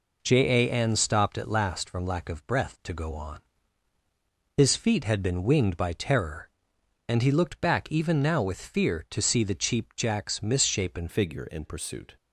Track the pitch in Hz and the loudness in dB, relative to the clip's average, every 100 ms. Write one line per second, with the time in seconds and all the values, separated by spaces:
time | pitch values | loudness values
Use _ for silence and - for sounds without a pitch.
0 | _ _ - 127 131 123 120 120 113 107 | _ _ 4 4 6 2 2 2 2 2
1 | - 110 101 110 107 107 98 82 - 90 | 2 2 2 -2 -2 0 0 -2 -8 -6
2 | 90 90 - 78 - 127 104 - - 80 | -4 -4 -6 -10 -4 -2 -2 -8 -10 -6
3 | 80 76 76 73 _ _ _ _ _ _ | -6 -8 -10 -12 _ _ _ _ _ _
4 | _ _ _ _ _ - 139 - 226 214 | _ _ _ _ _ 4 4 4 2 0
5 | 104 107 95 90 98 151 104 82 90 87 | 0 0 0 0 2 4 2 0 -4 -4
6 | - 131 82 80 - _ _ _ _ _ | 0 0 0 -10 -16 _ _ _ _ _
7 | - 117 131 143 175 - 175 120 - 156 | -2 2 2 2 0 -2 0 0 0 -2
8 | 160 156 143 165 95 92 - - 170 82 | 0 2 2 0 -2 -4 -4 -2 0 -2
9 | - - - 123 101 95 - 120 - - | -6 -2 0 2 0 -2 -2 -2 -4 -4
10 | 117 107 - - 104 139 - - 92 - | -2 -2 -4 -6 -2 0 0 0 -2 -4
11 | 85 - 90 67 62 80 76 78 - 52 | -4 -2 -2 -4 -10 -10 -10 -10 -10 -10
12 | - - _ | -14 -20 _